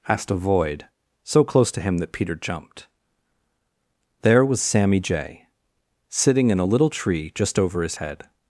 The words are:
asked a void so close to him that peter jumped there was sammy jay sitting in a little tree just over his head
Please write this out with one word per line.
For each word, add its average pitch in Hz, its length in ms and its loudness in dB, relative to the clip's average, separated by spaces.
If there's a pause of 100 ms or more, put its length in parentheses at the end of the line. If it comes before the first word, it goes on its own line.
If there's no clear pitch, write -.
asked 107 240 -4
a 101 40 0
void 87 500 -2 (380)
so 151 200 2
close 127 280 2
to - 100 -8
him 90 180 -2
that 82 120 -6
peter 87 240 -6
jumped - 520 -12 (1300)
there 120 240 6
was 135 160 -2
sammy 98 380 2
jay - 480 -6 (640)
sitting 131 400 2
in 92 100 2
a 92 60 0
little 120 260 2
tree 82 460 -4
just - 240 -2
over 90 240 0
his 82 140 -6
head 76 300 -12 (260)